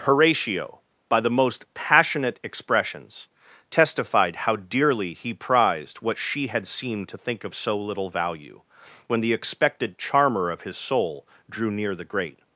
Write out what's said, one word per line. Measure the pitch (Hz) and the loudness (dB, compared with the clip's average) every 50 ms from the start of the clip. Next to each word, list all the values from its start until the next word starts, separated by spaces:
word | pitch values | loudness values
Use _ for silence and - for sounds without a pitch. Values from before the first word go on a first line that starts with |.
| - | 4
Horatio, | 135 139 139 156 165 156 - - 120 98 85 73 - - _ _ _ _ _ _ _ | 4 6 6 6 6 4 2 -2 -4 -4 -4 -4 -8 -12 _ _ _ _ _ _ _
by | 117 113 | 2 2
the | 113 117 | 4 2
most | 120 127 131 123 - - - _ _ | 2 4 2 2 0 -4 -16 _ _
passionate | - - - 151 156 165 - - 151 135 123 - - - | -12 2 6 6 6 6 4 0 -2 -2 -2 -4 -4 -12
expressions, | 107 - - - - 120 107 95 - - 76 62 - - - - _ _ _ _ - - - _ _ | -12 -12 -12 -2 0 2 2 2 0 -8 -10 -16 -16 -18 -18 -20 _ _ _ _ -20 -20 -20 _ _
testified | - - 160 143 - - 120 - - 107 95 90 85 | 4 4 4 4 2 -6 -4 2 4 4 4 2 0
how | - - 117 110 | -4 -2 -2 -2
dearly | 104 92 90 117 131 147 151 131 110 98 87 80 | -2 -4 -4 0 0 2 2 2 0 -4 -6 -6
he | - - 120 | -8 -10 -10
prized | 110 - - - 127 123 113 98 87 80 73 69 - | -10 -10 -2 2 4 4 4 4 2 -2 -6 -14 -16
what | - 82 110 104 | -6 -4 -4 -4
she | - - - - 147 139 | -2 -4 -4 -4 -4 -4
had | 127 - 113 95 | -4 -4 -6 -6
seemed | - - - - 127 110 104 95 - | -6 -8 -8 -6 -4 -4 -6 -6 -8
to | - 98 | -12 -8
think | _ 123 120 101 - | _ -6 -6 -6 -8
of | 139 - | -12 -10
so | - - 117 104 | -6 -4 -2 -2
little | 104 104 104 101 98 95 92 | -2 -4 -4 -4 -4 -6 -4
value, | 85 87 85 87 85 78 71 62 50 50 _ _ _ - - - - - _ | -2 -2 -2 -2 -4 -8 -12 -18 -20 -20 _ _ _ -20 -20 -20 -20 -20 _
when | - 120 113 | -2 -2 0
the | 113 117 | 2 0
expected | 117 110 - - - _ 156 147 - _ 123 104 90 - | 0 0 -2 -8 0 _ 0 0 0 _ -8 -8 -8 -10
charmer | - - - 139 143 135 117 98 90 87 | -6 2 2 4 4 4 2 0 0 -2
of | 85 - - | -4 -6 -8
his | 98 90 | -12 -10
soul | - - - 135 123 98 85 76 69 _ _ _ _ _ - | -10 -6 -2 0 0 0 -2 -6 -10 _ _ _ _ _ -14
drew | - 110 113 110 | -6 -4 -4 -2
near | 104 104 104 101 95 | -2 -2 -4 -4 -4
the | 85 85 | -6 -10
grate. | _ - 98 90 78 67 _ _ _ _ | _ -4 -4 -4 -4 -8 _ _ _ _